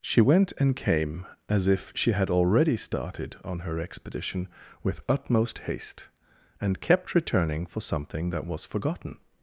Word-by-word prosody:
She - - +2
went 175 - +6
and 135 -2 +3
came 80 - -1 0.2
as 100 -3 +2
if 95 -1 +2
she 115 - +3
had 95 -1 +1
already 105 - +4
started - - -4
on 90 -2 -5
her 85 -2 -4
expedition 90 +2 -5 0.4
with - - -2
utmost 120 -4 +1
haste - - -6 0.5
and 95 -2 -1
kept 180 +1 +3
returning 85 - +1
for 90 +6 -6
something 80 0 -1
that 85 -1 -4
was 80 -3 -3
forgotten. - - -4
95 Hz, 155 wpm, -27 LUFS, 85-120 Hz, 0.5 s, went